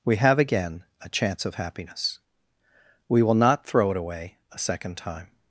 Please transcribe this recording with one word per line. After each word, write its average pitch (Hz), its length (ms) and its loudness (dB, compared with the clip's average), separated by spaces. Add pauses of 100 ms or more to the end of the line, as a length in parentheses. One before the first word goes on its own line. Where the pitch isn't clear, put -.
We 113 120 2
have 135 220 6
again 90 440 -2 (180)
a - 80 -18
chance - 360 -4
of 90 100 -6
happiness. - 640 -10 (880)
We 117 140 4
will 110 120 4
not 120 300 4
throw 101 260 2
it 92 60 -4
away 85 400 -8 (140)
a - 60 -18
second 87 400 -8
time.' 82 340 -12 (200)